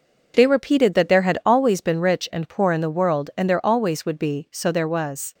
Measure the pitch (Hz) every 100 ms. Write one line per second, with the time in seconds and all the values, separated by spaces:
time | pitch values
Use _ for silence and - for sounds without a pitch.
0 | _ _ _ - 262 277 - 285 247 185
1 | 175 190 185 175 - 254 269 185 - 165
2 | 180 175 - 170 156 - 190 160 160 160
3 | 185 151 143 - 185 180 - 233 208 156
4 | - 156 151 143 - - 175 170 160 165
5 | 151 139 - _